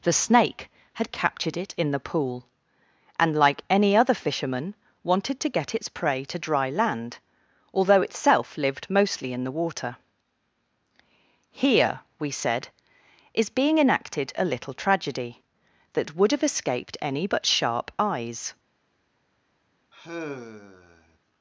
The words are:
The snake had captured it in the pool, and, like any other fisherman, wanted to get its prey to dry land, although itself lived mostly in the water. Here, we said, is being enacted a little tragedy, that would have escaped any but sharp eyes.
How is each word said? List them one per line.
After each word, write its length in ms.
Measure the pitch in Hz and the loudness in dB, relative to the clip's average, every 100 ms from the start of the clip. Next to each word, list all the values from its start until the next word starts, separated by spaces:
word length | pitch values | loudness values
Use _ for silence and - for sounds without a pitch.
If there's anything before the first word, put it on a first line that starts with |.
The 120 | 175 | 0
snake 580 | 165 - 240 175 - - _ _ | 0 4 4 4 -4 -20 _ _
had 160 | - 226 | -8 -8
captured 440 | - - - 165 | -2 -4 -2 -6
it 200 | 165 190 - | -6 -8 -2
in 140 | 151 | -2
the 80 | 139 | -2
pool, 480 | - 170 131 123 _ _ _ _ _ _ _ - | -2 -2 -2 -4 _ _ _ _ _ _ _ 0
and, 160 | 165 | 0
like 280 | 151 143 143 _ | 6 4 4 _
any 260 | 196 208 | 4 6
other 200 | 202 254 | 4 4
fisherman, 600 | 233 151 - 131 127 170 - _ _ | 2 -2 -4 -4 -4 -6 -12 _ _
wanted 360 | 170 185 - 269 | 0 0 0 -4
to 100 | 302 | -2
get 260 | 175 147 | -2 -2
its 140 | 226 - | -6 -6
prey 360 | - 160 131 | -2 -2 0
to 140 | 139 175 | -4 -8
dry 320 | 156 147 131 | -2 0 0
land, 480 | 160 226 117 117 - _ _ _ _ _ | 0 0 -2 -8 -12 _ _ _ _ _
although 300 | 190 185 196 | 0 6 6
itself 560 | - - 285 165 120 - | 4 0 4 4 2 -2
lived 320 | 139 139 - | -2 -2 0
mostly 420 | 196 202 - 127 | 2 2 -2 -6
in 120 | 123 | -4
the 120 | 131 | -4
water. 420 | 147 165 - 123 120 _ _ _ _ _ _ _ _ _ _ _ _ _ _ _ | -4 -4 -4 -8 -10 _ _ _ _ _ _ _ _ _ _ _ _ _ _ _
Here, 480 | - 277 202 117 - _ _ | -2 2 4 4 0 _ _
we 140 | 147 | -6
said, 380 | - 127 117 - _ _ _ _ _ _ | -4 -4 -4 -6 _ _ _ _ _ _
is 160 | - 220 | -2 0
being 280 | - 285 320 | 2 2 4
enacted 560 | 269 180 - - 139 | 4 2 -2 -6 -6
a 100 | - | -2
little 280 | 180 127 - | -2 -2 -8
tragedy, 680 | - 196 196 - 131 120 - _ _ _ _ _ | -4 0 0 0 -6 -8 -12 _ _ _ _ _
that 220 | - 131 | -4 -4
would 160 | 151 208 | 2 2
have 120 | 285 | 4
escaped 540 | 294 - - 123 - - | 0 -2 -4 -4 -6 -8
any 260 | 143 135 196 | -4 -4 -2
but 200 | - - | -2 0
sharp 460 | - 131 117 - - | 0 0 -2 -4 -2
eyes. 540 | 208 147 117 117 - - _ _ _ _ _ _ _ _ _ _ _ _ _ - 165 170 156 135 117 107 101 92 87 85 80 82 _ _ | -2 -2 -6 -8 -12 -14 _ _ _ _ _ _ _ _ _ _ _ _ _ -20 -12 -8 -8 -10 -12 -16 -20 -20 -20 _ _ _ _ _